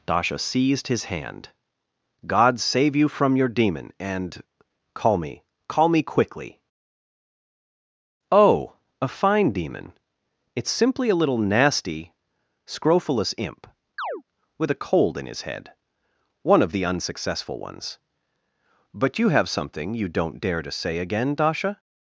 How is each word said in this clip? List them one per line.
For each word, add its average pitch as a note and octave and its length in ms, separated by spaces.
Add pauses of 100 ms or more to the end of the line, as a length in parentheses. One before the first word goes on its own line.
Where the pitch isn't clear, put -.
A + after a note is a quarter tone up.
Dasha E2+ 340
seized C3 480
his - 180
hand. A#1 440 (760)
"God A2 340
save C3+ 360
you D3 120
from C3+ 280
your C3 120
demon, G2+ 520
and... F#2 420 (520)
call G#2+ 240
me, D2 260 (240)
call D#3+ 220
me D#3+ 120
quickly!" - 580 (1700)
"Oh! E3+ 440 (260)
a C3 60
fine G3+ 440
demon! C2 420 (640)
It's - 160
simply B3+ 380
a G3 60
little D3 220
nasty, G#2 760 (520)
scrofulous D#3 720
imp, F#2 300 (920)
with D#3 140
a - 100
cold A2+ 360
in C#2 80
his A#1 160
head, G1+ 300 (720)
one F3 180
of F#2 100
the F#2+ 140
unsuccessful F2 720
ones. G1+ 400 (960)
But B2+ 260
you A3+ 100
have A2+ 180
something D#2+ 460
you G#2+ 160
don't E2 340
dare F2 200
to C#2+ 100
say E2 280
again, G#2+ 360
Dasha?" D#3+ 440 (240)